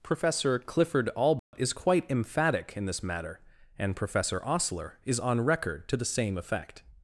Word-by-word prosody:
Professor 160 -5 +2
Clifford 140 +1 +1
Allbutt 145 +7 +1
is 130 0 +2
quite 175 +4 +2
emphatic 135 +6 +1
in 100 - -4
this 95 +2 -3
matter 85 -3 -5 0.4
and 95 -1 -2
Professor 90 0 -1
Osler 175 +6 -1
is 130 -2 +1
on 120 -1 +1
record 160 +6 0
to 135 - +1
the 120 -2 -4
same 105 -7 0
effect. 85 - -6
130 Hz, 160 wpm, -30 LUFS, 110-160 Hz, 0.4 s, Professor